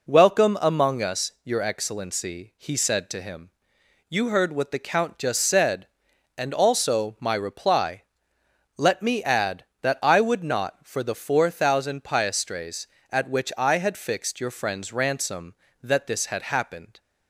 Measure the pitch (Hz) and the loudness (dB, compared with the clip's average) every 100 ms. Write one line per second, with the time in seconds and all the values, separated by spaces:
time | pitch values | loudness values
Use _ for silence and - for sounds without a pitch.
0 | - 143 190 196 214 202 160 156 139 131 | 6 8 8 6 2 4 0 2 2 0
1 | 98 92 - _ - 117 104 104 - 104 | -4 -4 -8 _ -4 -2 -2 -4 -8 -8
2 | 92 - 95 85 101 _ - 143 - 104 | -6 -6 -8 -10 -14 _ -6 -4 0 -2
3 | 90 98 98 82 87 _ _ _ _ _ | -2 -12 -10 -12 -16 _ _ _ _ _
4 | _ 175 240 208 180 147 139 135 - 170 | _ -4 0 0 0 -2 -4 -4 -2 -2
5 | 170 - 127 117 - 190 143 92 95 _ | -2 -4 -4 -2 2 4 2 0 -8 _
6 | _ _ _ - 127 143 202 247 - 113 | _ _ _ -10 -6 2 4 4 2 0
7 | 107 113 117 107 101 - 196 165 85 92 | 0 -4 -2 -2 -4 -2 2 2 2 -6
8 | _ _ _ _ _ _ _ - 151 190 | _ _ _ _ _ _ _ 0 2 2
9 | 220 240 135 120 101 92 _ _ 131 135 | -2 -2 0 0 0 -4 _ _ -2 0
10 | 139 180 226 233 165 117 90 _ _ 135 | 4 4 4 -2 -2 -2 -4 _ _ -6
11 | 117 110 - 143 170 - 147 139 135 139 | -4 -6 0 2 2 2 2 2 -2 -10
12 | - 131 104 - - 92 85 - - _ | -2 0 0 -2 -6 -8 -8 -12 -14 _
13 | _ 131 131 131 131 - 131 170 202 190 | _ -4 0 -2 -2 0 2 2 0 -4
14 | - 104 - - 123 - 113 98 98 117 | -6 -4 -6 -6 -8 -4 -6 -6 -6 -2
15 | 135 139 - 92 85 _ _ _ 120 139 | -2 -2 -6 -8 -12 _ _ _ 0 0
16 | - - - 98 - 135 117 85 87 - | 0 -6 -4 -6 -2 -4 -4 -12 -16 -20
17 | _ _ | _ _